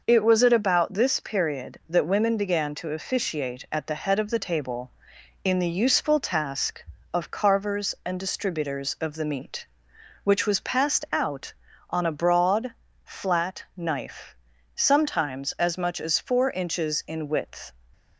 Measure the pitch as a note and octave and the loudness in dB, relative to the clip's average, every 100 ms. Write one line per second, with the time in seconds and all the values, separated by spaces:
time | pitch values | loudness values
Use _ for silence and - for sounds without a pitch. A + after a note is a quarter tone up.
0 | - A#3 G#3+ A3 A#3+ A#3 G3+ F3+ E3 F3+ | 6 4 6 6 6 6 4 2 2 2
1 | C4 - - G#3 D#3+ C#3 C3+ - _ E3+ | 0 0 -2 -2 0 -2 -8 -14 _ 2
2 | D#3 G3+ A3+ A3+ F#3+ E3+ D3 D3 E3 D#3 | 2 2 2 0 0 0 0 -4 -6 -6
3 | - B3+ - D3+ B2+ B2 - D3+ - D3+ | -2 -2 -2 -4 -4 -6 -6 -6 -4 -4
4 | G3 G3 G#3 A#3 - E3 C3 B2 B2+ _ | 0 0 0 -4 -2 -2 -2 -6 -8 _
5 | - - - _ F#3+ F#3 F3 F3 B3+ - | -20 -20 -20 _ -2 0 0 0 2 2
6 | - D4+ - E3+ D3 C#3 - - - - | 2 0 0 -2 -2 -4 -6 -8 -20 -20
7 | - F3+ E3 - G#3 G3 G#3 G3+ G3+ - | -4 -4 -4 0 2 2 0 -4 -6 -8
8 | F3+ F#3 F#3+ - G3+ D#3+ C#3+ C#3 C3+ - | -6 -6 -6 -4 -4 -2 -4 -4 -6 -6
9 | D#3+ D3+ D3+ C#3 F3+ - - _ _ - | -6 -4 -4 -4 -8 -14 -14 _ _ -20
10 | - - G3 G3 - G3 - B3+ C#4+ - | -20 -4 2 2 2 -2 0 0 2 0
11 | - D#4 F#3 C#3 - - - - _ F3 | -2 -2 -2 -4 -12 -18 -20 -20 _ -2
12 | E3+ D3 F3 F3 F3+ G#3 A#3 - _ _ | 0 2 4 4 4 2 -2 -12 _ _
13 | - - G3 F3 F3 - - - E3+ C#3 | -18 -6 0 0 0 -8 -16 -6 -2 -2
14 | A#2+ - - - _ _ _ - - C#4+ | -6 -14 -18 -20 _ _ _ -4 2 4
15 | D4+ F3+ D3 C3+ C#3 - F3 E3+ F3 - | 4 0 -2 -4 -8 -2 -2 0 -4 -4
16 | E3 - - B3 C4 - F3 - D#3 D3+ | -4 -4 0 2 2 0 -4 -2 -2 -4
17 | - D#3+ D3+ D3 - - - - - _ | -6 -6 -2 -2 -2 -14 -18 -20 -20 _
18 | _ | _